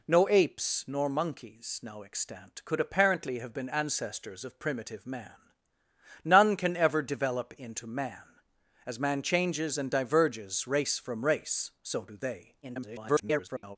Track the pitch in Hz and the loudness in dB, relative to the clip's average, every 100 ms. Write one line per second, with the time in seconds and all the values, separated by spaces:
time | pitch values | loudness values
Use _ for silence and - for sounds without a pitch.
0 | - 170 196 202 160 - - - - 143 | 6 4 8 6 4 0 -6 -6 -4 -2
1 | 143 139 170 - 110 110 - - 117 107 | 0 0 -2 -6 -14 -14 -12 -10 -10 -12
2 | 98 - - 101 98 - - 156 151 185 | -10 -8 -8 -10 -14 -18 -4 -2 0 4
3 | 196 180 147 123 120 120 131 151 151 - | 4 4 -2 -6 -6 -6 -4 -2 -2 -2
4 | 110 - 110 95 127 _ 151 127 107 110 | -4 -6 -12 -10 -12 _ -4 -4 -8 -10
5 | 123 131 104 - _ _ _ _ _ _ | -8 -10 -10 -20 _ _ _ _ _ _
6 | - - 160 185 214 196 180 175 160 151 | -20 -10 6 8 8 4 0 4 4 4
7 | 131 131 135 123 120 - 120 110 117 127 | -2 -2 0 -2 -6 -12 -10 -10 -6 -6
8 | 131 92 - _ _ _ _ _ - 113 | -6 -8 -20 _ _ _ _ _ -10 -4
9 | 143 143 - 175 180 147 156 139 135 139 | -2 -2 0 2 2 -2 -2 -2 0 -2
10 | 120 156 160 113 98 92 123 143 139 - | 4 4 4 0 -6 -6 0 0 0 -4
11 | - 113 135 151 - - - _ - 123 | -4 -2 0 0 -2 -6 -6 _ -6 -6
12 | 98 104 131 117 - _ 135 123 123 117 | -6 -8 -8 -8 -14 _ -10 -10 -10 -10
13 | 110 151 214 147 - 131 101 | 2 2 2 -2 -2 -12 -10